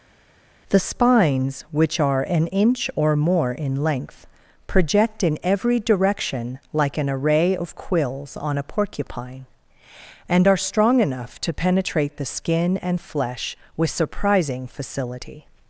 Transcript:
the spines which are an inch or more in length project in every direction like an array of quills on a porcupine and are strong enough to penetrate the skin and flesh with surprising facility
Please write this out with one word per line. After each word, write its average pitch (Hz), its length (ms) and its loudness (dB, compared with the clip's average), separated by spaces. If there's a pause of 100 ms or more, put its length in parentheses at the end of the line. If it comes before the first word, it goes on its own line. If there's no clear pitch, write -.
(680)
the 196 100 4
spines 147 880 2
which 156 300 0
are 139 240 2
an 165 240 0
inch 220 480 0
or 151 200 2
more 151 360 2
in 139 320 -4
length 151 420 -4 (400)
project 202 560 2
in 156 220 2
every 233 340 0
direction 175 800 -2 (160)
like 147 240 0
an 143 100 -2
array 151 480 2
of - 200 -8
quills 143 600 -2
on 147 220 -2
a 139 60 -4
porcupine 131 840 -6 (840)
and 180 200 4
are 196 100 6
strong 240 440 2
enough 127 400 -2
to 165 120 -2
penetrate 180 640 0
the 139 80 -4
skin 170 520 0
and 180 220 -2
flesh - 560 -4 (220)
with 160 140 0
surprising 151 760 0
facility 131 800 -8 (240)